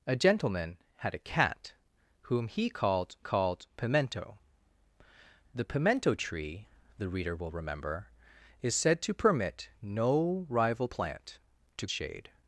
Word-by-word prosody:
A 130 - +3
gentleman 95 - +3 0.2
had - - -3
a - - -6
cat - - +1 0.5
whom 120 -1 0
he 220 - -1
called 95 - 0
called 95 -3 0
"Pimento" 130 +2 0 1.2
the 120 -1 -3
pimento 210 - +3
tree, 80 +6 -6 0.3
the 100 -3 -4
reader 90 -2 -3
will 85 -1 -7
remember, 75 -6 -6 0.5
is 120 -2 +1
said 165 +1 +5
to 210 - 0
permit 215 +1 +2
no 145 - +1
rival 115 +1 +2
plant 125 - -6 0.4
to - - -5
shade. - - -5
115 Hz, 125 wpm, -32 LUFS, 90-150 Hz, 1.2 s, said